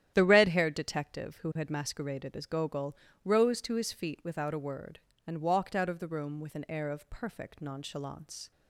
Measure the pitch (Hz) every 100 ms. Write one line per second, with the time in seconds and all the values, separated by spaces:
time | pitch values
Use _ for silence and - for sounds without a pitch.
0 | _ - 185 208 208 170 160 151 156 151
1 | 147 - - - 160 160 156 147 139 -
2 | 143 135 139 - - 160 156 143 143 -
3 | - _ 185 214 240 233 - 226 226 -
4 | 165 143 175 165 147 151 139 135 - 156
5 | _ _ - 165 160 190 180 196 180 170
6 | 170 160 147 151 151 151 - 156 147 147
7 | - - 226 - - - 147 135 143 147
8 | 139 - 156 - - _